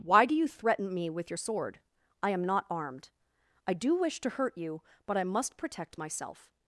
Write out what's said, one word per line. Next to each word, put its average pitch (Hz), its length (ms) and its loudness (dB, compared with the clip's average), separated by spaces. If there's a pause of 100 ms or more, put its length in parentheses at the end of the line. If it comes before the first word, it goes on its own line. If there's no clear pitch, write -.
Why 208 220 8
do 262 100 0
you 320 120 4
threaten 208 460 0
me 175 160 -2
with 170 220 -6
your 170 80 -6
sword? 170 440 -4 (440)
I 202 80 2
am 180 140 0
not 190 240 0
armed." 143 420 -6 (560)
"I 208 60 -2
do 254 220 2
wish 349 260 0
to - 80 -2
hurt 254 280 -2
you, 160 260 -8 (240)
but 202 100 -2
I 185 80 2
must 196 320 -2
protect - 420 -8
myself. - 520 -10 (180)